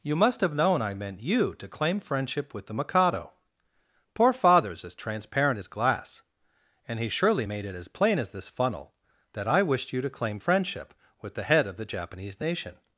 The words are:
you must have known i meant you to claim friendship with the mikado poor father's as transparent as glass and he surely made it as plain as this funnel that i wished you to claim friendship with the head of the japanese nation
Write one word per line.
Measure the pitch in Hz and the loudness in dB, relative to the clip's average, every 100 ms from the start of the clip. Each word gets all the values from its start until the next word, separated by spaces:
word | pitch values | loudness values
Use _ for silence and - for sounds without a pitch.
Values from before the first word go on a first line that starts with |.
you | 147 | -2
must | 151 226 - | 2 2 4
have | 180 | 0
known | 147 175 165 | 2 2 2
i | 107 | 0
meant | 98 101 95 | -4 -8 -8
you | 123 240 139 | -2 0 0
to | - 95 | -2 -14
claim | - 151 196 | -2 -2 -2
friendship | - 135 135 - 139 | -2 -2 -2 -4 -6
with | 104 | -12
the | - | -6
mikado | 110 147 185 180 95 80 _ _ _ _ _ _ _ _ | -6 0 2 4 0 -8 _ _ _ _ _ _ _ _
poor | - 240 | 4 4
father's | 254 180 175 104 82 | 6 6 6 4 -10
as | 87 | -12
transparent | - 110 107 104 139 143 113 | -10 -6 -6 -4 0 2 0
as | - | -6
glass | 104 123 120 - - _ _ _ _ _ _ - | 0 2 2 -4 -18 _ _ _ _ _ _ -8
and | 113 | -4
he | 113 | -4
surely | - 196 180 | 2 2 2
made | 104 104 | -2 -4
it | 101 | -6
as | 92 87 | -8 -12
plain | - 214 180 | 0 2 2
as | 107 | -2
this | 98 - | -8 -12
funnel | - 127 82 69 _ _ _ _ | -2 -2 -2 -12 _ _ _ _
that | - 101 | -6 0
i | 156 | 2
wished | 185 131 - | 2 0 0
you | 127 | -4
to | 131 | -4
claim | - 110 104 | -4 -6 -2
friendship | - 190 180 90 71 _ _ _ | 0 2 0 -8 -12 _ _ _
with | 101 - | -10 -8
the | |
head | - 156 107 | 4 4 4
of | 92 | -6
the | 110 | -6
japanese | 98 85 87 98 - | -6 -6 -8 -10 -6
nation | 156 170 98 - _ | -6 -4 -8 -14 _